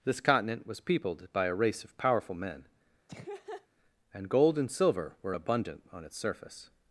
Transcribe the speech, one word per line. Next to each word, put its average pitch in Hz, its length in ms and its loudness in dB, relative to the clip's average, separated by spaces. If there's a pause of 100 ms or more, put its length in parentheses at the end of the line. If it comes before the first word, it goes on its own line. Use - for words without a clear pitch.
This - 180 -2
continent 117 440 2
was 110 140 -8
peopled 90 520 -2
by 95 140 2
a 90 80 2
race 104 300 2
of - 140 -20
powerful 117 360 2
men, 85 320 -6 (1500)
and 98 140 -10
gold 151 280 6
and 135 140 -2
silver 95 520 0
were 95 120 -4
abundant 90 580 -2
on 85 140 -12
its - 140 -14
surface. - 500 -6 (220)